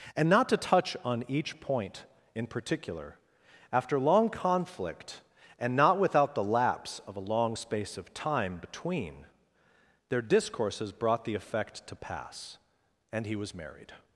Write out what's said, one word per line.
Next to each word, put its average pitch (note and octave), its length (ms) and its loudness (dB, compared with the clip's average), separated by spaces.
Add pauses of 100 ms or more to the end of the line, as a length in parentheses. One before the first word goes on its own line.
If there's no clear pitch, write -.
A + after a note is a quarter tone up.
(140)
And, D#3 140 4
not A3+ 200 6
to G#3 80 4
touch - 480 4
on A#2+ 240 0
each - 320 -4
point A2+ 460 -4 (300)
in A#2 120 -4
particular, F2 720 -6 (520)
after C3 280 2
long F#3 300 4
conflict, F3+ 920 -4 (380)
and B2 160 -2
not E3 240 6
without D3+ 360 4
the A2 80 2
lapse A2 640 0
of G2+ 120 -12
a G2+ 40 -6
long A2 360 0
space - 420 -6
of F#2 160 -14
time G#2+ 440 -2
between, E2+ 680 -8 (840)
their B2 120 0
discourses G#2+ 680 0
brought A2+ 340 0
the A2 100 -2
effect - 520 -6
to - 80 -12
pass, - 640 -12 (520)
and A2 140 -4
he G#2+ 100 -6
was G#2 200 -8
married. - 380 -14 (220)